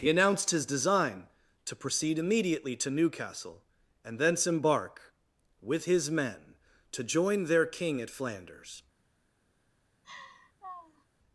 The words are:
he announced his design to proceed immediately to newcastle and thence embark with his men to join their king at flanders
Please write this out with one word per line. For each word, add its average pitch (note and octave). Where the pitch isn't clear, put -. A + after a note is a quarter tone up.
he C#3
announced F#3+
his D#3
design C#3
to -
proceed D#3
immediately E3+
to -
newcastle C3
and A2+
thence E3
embark D3
with A2+
his E3+
men C3+
to B2+
join F#3
their D#3+
king D#3+
at A2+
flanders G2+